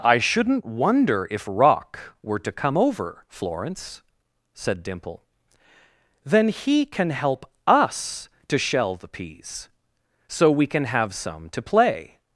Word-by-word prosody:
"I 120 +1 +7
shouldn't 240 - +1
wonder 190 - +1
if 105 0 -7
Rock 100 -1 +2
were 105 0 -4
to 110 - -6
come 140 +8 -2
over, 255 +5 -1
Florence," - - -9 0.5
said 90 - -4
Dimple; 90 0 -11 1.0
"then 220 +9 +4
he 280 +7 0
can 185 - -2
help 135 -2 -3 0.2
us - - +2 0.2
to - - +1
shell 95 - 0
the 90 - -19
peas, 85 -5 -13 0.6
so 165 -2 +4
we 150 -1 +3
can 145 0 -2
have 110 -5 -1
some 80 -3 -10
to - - -7
play. 225 +3 +1
135 Hz, 135 wpm, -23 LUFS, -, 1.0 s, I